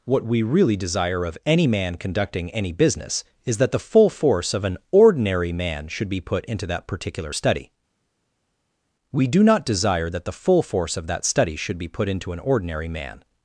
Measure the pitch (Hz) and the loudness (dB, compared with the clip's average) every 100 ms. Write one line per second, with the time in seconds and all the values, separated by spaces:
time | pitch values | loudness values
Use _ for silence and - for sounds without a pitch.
0 | - 127 110 117 110 165 156 101 92 95 | 0 -2 2 0 2 2 2 2 -2 -2
1 | 90 90 85 80 - 165 151 104 92 87 | 0 -2 -4 -4 0 2 4 2 -2 -4
2 | 98 92 101 92 85 110 95 82 156 90 | -4 -4 -2 -4 -6 -6 -6 0 0 0
3 | - - - _ - 107 123 123 - 220 | -6 -10 -10 _ -6 0 0 0 2 6
4 | 208 - 147 92 - 101 98 90 _ 190 | 6 4 2 2 0 -2 -2 -4 _ 6
5 | 226 160 104 92 87 87 87 76 78 - | 6 6 0 0 -2 -2 -4 -6 -10 -8
6 | 101 92 - 95 - 110 87 85 - 95 | -4 -4 -2 -6 -4 -6 -4 -6 -6 -8
7 | - 85 78 - 131 80 - _ _ _ | -8 -8 -8 -2 0 -2 -6 _ _ _
8 | _ _ _ _ _ _ _ _ _ _ | _ _ _ _ _ _ _ _ _ _
9 | _ 139 131 175 214 220 - 98 101 87 | _ -2 2 6 6 4 0 0 0 0
10 | 85 87 - - - 180 - 98 82 - | -2 -4 -8 -4 2 2 2 -2 -2 -6
11 | 82 85 - - 101 78 - 87 85 - | -6 -6 -2 0 0 -2 -8 -6 -8 -4
12 | 101 92 90 85 131 127 87 78 82 80 | -4 -2 -6 -6 -2 -2 -2 -6 -6 -8
13 | 67 52 _ _ | -10 -14 _ _